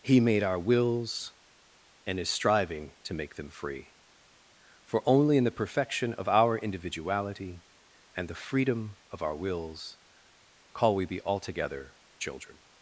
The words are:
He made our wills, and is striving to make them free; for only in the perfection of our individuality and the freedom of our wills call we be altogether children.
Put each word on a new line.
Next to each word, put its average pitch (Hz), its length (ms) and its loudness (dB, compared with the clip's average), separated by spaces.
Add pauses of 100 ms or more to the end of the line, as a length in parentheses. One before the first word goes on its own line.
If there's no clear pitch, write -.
He 131 180 6
made 113 240 4
our 92 160 0
wills, 120 720 0 (720)
and 92 140 -4
is 87 100 -4
striving 85 640 0 (100)
to - 100 -8
make 76 220 -8
them 73 140 -12
free; 71 440 -10 (880)
for - 220 -2
only 143 320 6
in 127 60 4
the 117 80 2
perfection 117 640 -2
of 95 120 -6
our 113 300 6
individuality 95 1040 -6 (540)
and 90 120 -4
the 82 80 -10
freedom 117 640 -2 (140)
of - 100 -10
our 76 140 -2
wills 82 640 -6 (760)
call 110 220 4
we 95 100 0
be 90 160 -8
altogether 78 720 -6 (220)
children. 65 400 -12 (240)